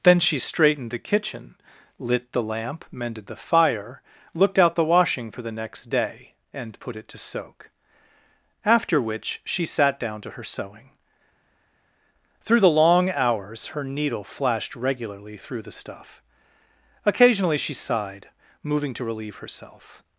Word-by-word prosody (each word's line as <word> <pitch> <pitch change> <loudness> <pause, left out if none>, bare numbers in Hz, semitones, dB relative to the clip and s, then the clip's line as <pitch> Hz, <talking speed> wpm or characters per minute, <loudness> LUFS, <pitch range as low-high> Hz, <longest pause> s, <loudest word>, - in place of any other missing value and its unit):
Then 180 -1 +8
she 160 -4 +4
straightened 145 -2 +3
the 120 - -4
kitchen, 205 - -3 0.4
lit 125 +1 -2
the 120 - 0
lamp, 115 +8 -5
mended 115 -4 -7
the - - -10
fire, 135 - +2 0.3
looked 195 +2 +2
out 170 -2 +6
the 165 - +2
washing 160 -9 +3
for 125 - -10
the 115 - -6
next 110 0 -7
day, - - -3 0.2
and 120 -6 -9
put 120 -4 -9
it 110 - -13
to - - -11
soak. - - -5 0.9
After 215 -9 +4
which 110 -1 -4
she 175 - 0
sat 140 -3 +2
down 110 -3 -5
to - - -10
her - - -12
sewing. - - -7 1.5
Through 235 +1 +4
the 185 -3 +8
long 170 +4 +5
hours 115 - -1
her 150 -2 -6
needle 135 -5 -3
flashed 120 -1 -2
regularly 110 -5 -5
through 115 +2 -9
the - - -12
stuff. - - -8 0.8
Occasionally 205 -8 +5
she 150 - 0
sighed, 100 -5 -3 0.3
moving 150 -3 -2
to 125 - -5
relieve 110 -2 -6
herself. - - -10
130 Hz, 150 wpm, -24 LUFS, 110-165 Hz, 1.5 s, Then